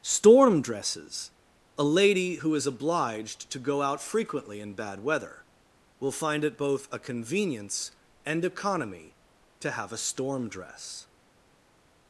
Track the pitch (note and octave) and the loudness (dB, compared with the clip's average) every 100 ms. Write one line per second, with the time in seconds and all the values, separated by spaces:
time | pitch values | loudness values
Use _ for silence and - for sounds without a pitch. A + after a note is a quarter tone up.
0 | - - G#3 B3 C4+ E3 A#2 G#2 - - | -2 8 10 12 10 6 0 -4 -6 -8
1 | D2+ - - _ _ _ _ - D3 E3 | -12 -14 -14 _ _ _ _ -2 2 6
2 | G3+ F#3+ F3+ D#3+ D#3 D3+ C3+ A#2+ D3 E3+ | 6 4 0 -2 -2 0 -2 -2 -2 0
3 | B2+ A2 A2 - - C#3 B2+ C#3+ C#3 D3 | -2 -4 -10 -14 -12 -6 -2 0 0 -2
4 | - A3 G#3+ D3 - G#2 G#2 G2+ G#2+ G2 | -2 -2 -2 -6 -8 -12 -12 -10 -10 -6
5 | A#2+ D3+ F2+ - - _ _ _ _ _ | -2 -2 -4 -18 -20 _ _ _ _ _
6 | C3+ - D#3 D3+ D3+ A2+ C#3+ C3+ - B2 | -6 -2 -2 0 -2 -2 -2 -2 -4 -12
7 | - A#2+ A2+ F#3 G3+ A#2 G2+ - - - | -8 -10 -4 -2 -2 -4 -8 -10 -10 -14
8 | _ _ C#3+ D#3+ F3 F3 G3+ F#3 A2+ F2+ | _ _ -4 -2 -4 -4 -4 -2 -4 -10
9 | D#2 _ _ _ _ _ D3 A#2 G2 A2+ | -18 _ _ _ _ _ -8 -6 -8 -6
10 | - - C3 C3+ A#2 F#2+ E2+ - - - | -6 -4 -4 -4 -6 -10 -16 -16 -16 -16
11 | - _ _ _ _ _ _ _ _ _ | -18 _ _ _ _ _ _ _ _ _